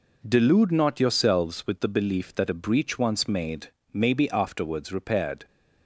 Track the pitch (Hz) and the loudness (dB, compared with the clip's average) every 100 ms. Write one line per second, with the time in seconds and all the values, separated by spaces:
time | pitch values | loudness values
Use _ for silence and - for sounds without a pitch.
0 | _ _ 107 120 120 190 208 160 151 - | _ _ 2 4 6 6 4 2 0 2
1 | 127 - 113 92 82 - - 98 110 104 | 0 2 2 2 0 -6 -8 -4 -2 -2
2 | 101 95 - - 95 85 92 120 151 - | -2 -2 -4 -4 -4 -4 -2 -2 -2 -2
3 | 120 107 - 98 80 80 - _ _ 104 | -2 -2 -2 -4 -4 -8 -12 _ _ -2
4 | 120 127 147 101 95 - 80 78 73 95 | 0 2 0 0 -2 -4 -4 -6 -6 -10
5 | - 107 78 67 - _ _ _ | -2 -2 -2 -8 -14 _ _ _